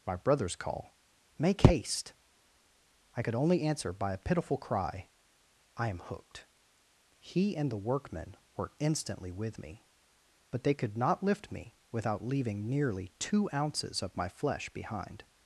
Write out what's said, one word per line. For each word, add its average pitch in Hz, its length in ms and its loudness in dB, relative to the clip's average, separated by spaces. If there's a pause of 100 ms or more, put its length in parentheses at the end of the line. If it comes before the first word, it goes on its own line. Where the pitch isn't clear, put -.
My 92 100 0
brother's 120 400 2
call, - 400 -8 (420)
"Make 185 240 4
haste!" - 520 6 (1000)
I 123 60 -4
could 113 160 -2
only 156 280 4
answer 147 280 0
by 98 220 -2
a - 140 -6
pitiful 175 300 2
cry, 95 520 -2 (680)
"I 117 140 -2
am 87 100 -6
hooked!" - 460 -14 (760)
He 196 360 0
and 147 140 0
the 110 80 -4
workmen 101 600 -4 (180)
were - 240 -4
instantly 98 520 -2
with 107 280 -6
me, - 300 -14 (640)
but 127 120 -4
they 143 120 4
could 113 240 -2
not 143 240 2
lift 196 280 0
me - 260 -12 (140)
without 107 320 0
leaving 110 440 0
nearly 117 500 0
two 208 340 2
ounces 143 520 -2
of - 120 -6
my 90 140 0
flesh - 400 -2
behind. 101 560 -8 (200)